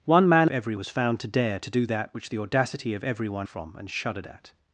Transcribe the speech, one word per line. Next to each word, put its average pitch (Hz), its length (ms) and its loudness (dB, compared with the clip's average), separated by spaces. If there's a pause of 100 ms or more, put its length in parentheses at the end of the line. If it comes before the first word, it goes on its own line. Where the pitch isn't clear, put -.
One 175 220 8
man 165 220 6
every 117 260 -2
was 98 140 -8
found 120 320 0
to 120 60 -8
dare 107 320 0
to - 100 -10
do 120 160 0
that 110 280 -4
which - 160 -12
the 110 100 -4
audacity 120 540 -2
of 101 100 -6
every 113 260 -4
one 98 180 -6
from 85 320 -12
and 101 120 -12
shuddered 101 360 -6
at. - 260 -18 (220)